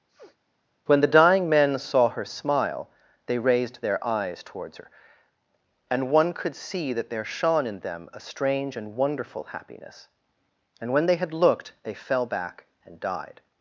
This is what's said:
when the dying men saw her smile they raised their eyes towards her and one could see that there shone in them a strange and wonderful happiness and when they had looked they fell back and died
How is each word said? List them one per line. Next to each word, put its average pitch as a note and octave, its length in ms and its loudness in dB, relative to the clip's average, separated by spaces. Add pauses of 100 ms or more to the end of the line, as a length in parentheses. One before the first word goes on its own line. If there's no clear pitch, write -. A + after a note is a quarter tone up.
(880)
when C#3+ 140 6
the C#3 120 2
dying F3 360 6
men C#3+ 300 4
saw B2 300 2
her A2 160 -6
smile G#2 640 -2 (380)
they B2 120 -2
raised B2 420 0
their G2+ 260 0
eyes G2+ 340 -2
towards E2+ 360 -12
her - 120 -20 (1000)
and B2+ 200 0
one D#3+ 220 6
could D#3 220 -6
see D#3 380 -6
that A2+ 160 -4
there A2 160 -6
shone D#3+ 420 0
in G2+ 140 -6
them E2+ 320 -8
a - 80 -16
strange C#3 560 -4
and G#2+ 180 -10
wonderful C3 560 -4
happiness - 560 -16 (720)
and A#2+ 120 -4
when D3+ 140 4
they F3+ 100 4
had D#3+ 160 -4
looked D#3+ 400 2 (100)
they A2 100 -8
fell B2+ 320 -4
back F#2 420 -8 (180)
and E2+ 160 -20
died F#2 400 -8 (200)